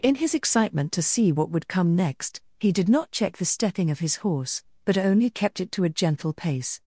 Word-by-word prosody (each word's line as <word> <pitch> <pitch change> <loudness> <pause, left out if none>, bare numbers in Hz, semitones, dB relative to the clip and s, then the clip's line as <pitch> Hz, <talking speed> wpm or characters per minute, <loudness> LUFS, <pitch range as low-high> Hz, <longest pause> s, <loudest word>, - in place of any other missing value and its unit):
In 265 +3 +5
his 325 +3 -1
excitement 215 - +1
to 170 - 0
see 200 +3 +4
what 155 +1 -1
would 165 -2 -3
come 175 -2 +2
next, 175 -7 -2 0.2
he 210 -3 +3
did 190 +1 +1
not 300 +7 +3
check 205 -4 -2
the 180 - -3
stepping 185 -4 0
of 145 - -4
his 160 -2 0
horse, 150 -10 -3 0.2
but 200 -2 +1
only 195 +5 +4
kept 205 -4 -2
it 185 - -7
to 195 - -1
a 175 - +2
gentle 155 -1 -1
pace. 140 -6 -4
185 Hz, 225 wpm, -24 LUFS, 160-210 Hz, 0.2 s, In